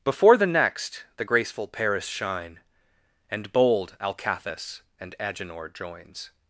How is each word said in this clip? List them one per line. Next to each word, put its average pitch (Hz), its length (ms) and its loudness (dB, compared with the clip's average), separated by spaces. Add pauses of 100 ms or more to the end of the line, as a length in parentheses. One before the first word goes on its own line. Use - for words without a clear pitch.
Before 196 320 8
the 202 120 2
next - 580 0 (120)
the 113 80 -4
graceful 113 460 0
Paris 104 380 -2
shine, 87 540 -8 (720)
And 104 200 -8
bold 117 500 4
Alcathous, - 800 -6 (180)
and 92 180 -12
Agenor 87 560 -8
joins. 85 580 -14 (180)